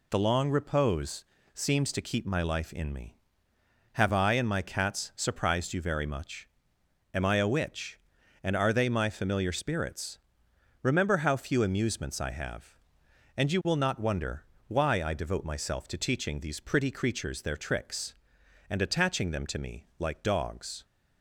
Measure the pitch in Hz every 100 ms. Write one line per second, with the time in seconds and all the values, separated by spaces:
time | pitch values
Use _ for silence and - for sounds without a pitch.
0 | _ 101 104 127 143 139 - 143 135 82
1 | 73 - _ _ _ - - 143 139 -
2 | - 120 - 92 82 80 80 - 76 69
3 | 57 _ _ _ _ _ _ _ _ -
4 | 107 98 98 123 117 98 90 - 98 -
5 | - - - - 90 87 87 95 85 78
6 | 73 69 - - - _ _ _ _ _
7 | _ 95 95 104 104 147 - - - -
8 | _ _ _ _ 95 98 104 110 123 117
9 | 107 - 95 98 92 87 - 160 71 -
10 | - - _ _ _ _ _ _ 127 156
11 | 196 190 151 135 - 127 101 95 113 -
12 | 71 - 67 67 65 58 - _ _ _
13 | _ _ _ - 143 185 170 156 135 127
14 | 110 98 67 67 - _ _ 113 147 107
15 | 78 78 82 95 80 76 - 67 - 90
16 | - 123 - 73 76 - - 147 135 -
17 | 127 110 78 67 - 76 - - - -
18 | - - _ _ _ - - 101 95 165
19 | 180 - 90 76 69 - 65 58 - _
20 | 80 73 104 95 60 55 - - _ _
21 | _ _